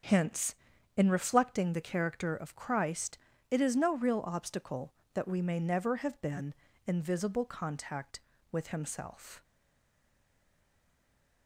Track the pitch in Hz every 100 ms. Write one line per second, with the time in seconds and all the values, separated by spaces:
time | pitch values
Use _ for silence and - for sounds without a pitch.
0 | - 196 156 - - - _ _ _ -
1 | 196 185 - 247 247 - 180 165 - 180
2 | 165 - 170 160 - - - 233 160 170
3 | - - _ _ _ 254 269 240 339 294
4 | 247 220 - 175 - 175 - 131 151 _
5 | _ 196 185 185 180 170 170 180 220 247
6 | 285 - 196 143 143 - _ _ - 175
7 | 160 175 202 220 240 - 160 147 - 143
8 | - - _ _ _ 165 - 165 151 -
9 | - - - - _ _ _ _ _ _
10 | _ _ _ _ _ _ _ _ _ _
11 | _ _ _ _